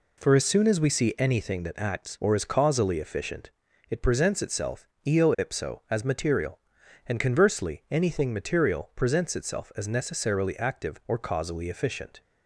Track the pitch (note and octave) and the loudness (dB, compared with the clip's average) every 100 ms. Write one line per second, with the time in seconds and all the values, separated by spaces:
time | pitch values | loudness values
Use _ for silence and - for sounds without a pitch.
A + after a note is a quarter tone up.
0 | _ _ C#3+ C3+ - G3 A3 F#3 D3+ - | _ _ 4 4 6 4 4 4 2 2
1 | A#2 - C3 A#2+ - F#2 E2+ - G#2 F2+ | 0 0 0 0 -2 -4 -6 -4 -4 -4
2 | - - G2+ G#2 - - D3+ B2 G2 E2 | -10 -4 0 0 2 2 4 4 0 0
3 | D2+ D2+ - - - _ _ _ _ - | -4 -6 -6 -10 -14 _ _ _ _ -2
4 | C3 A#2+ F3 G#3 - - C2 - _ _ | 0 2 2 0 -6 -4 -4 -6 _ _
5 | - D#3+ D#3+ A#2 F#2 - C#2 A#1 _ A2 | 0 4 4 4 0 -4 -6 -8 _ -4
6 | B2 C#3 D#3 B2 D2+ - _ _ - - | -2 -2 0 0 0 -8 _ _ -20 -20
7 | - A2 B2+ B2 G3+ - E2+ D2 _ D3 | -6 -2 0 4 4 2 -6 -6 _ 0
8 | F3+ - C3 G#2+ - E3+ C3+ D#2 - - | 0 0 -2 -2 -2 0 2 0 -6 -2
9 | B2 D#3 F3 - - - - - G#2 A#2+ | 0 0 -2 -6 -6 -8 -8 -8 -4 -4
10 | - - A2 G2 F#2+ - A#2+ - D#2+ - | -4 -4 -2 0 -2 -2 -6 -4 -8 -8
11 | - A#2 - E2+ E2 E2+ F2 F2 C3+ - | -4 -4 -2 -4 -4 -6 -6 -4 -4 -4
12 | - - _ _ | -12 -16 _ _